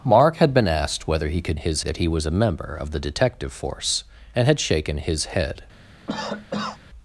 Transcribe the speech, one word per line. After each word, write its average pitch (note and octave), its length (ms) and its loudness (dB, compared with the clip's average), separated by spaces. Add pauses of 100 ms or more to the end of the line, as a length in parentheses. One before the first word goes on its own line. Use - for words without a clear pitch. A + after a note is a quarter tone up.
Mark C3+ 340 6
had D3 160 4
been B2 140 4
asked D#2 400 -2
whether D#2 200 0
he E2 140 -2
could E2 160 -4
his D2+ 300 -4
that - 180 -6
he E2+ 100 2
was D#2+ 180 0
a D2+ 40 -2
member F2 460 0
of D2+ 140 -8
the D2+ 80 -4
detective D2 540 -2
force, - 520 -6 (300)
and A#2+ 120 4
had D3+ 120 4
shaken D#2 380 0
his D#2+ 300 -2
head. - 360 -4 (1400)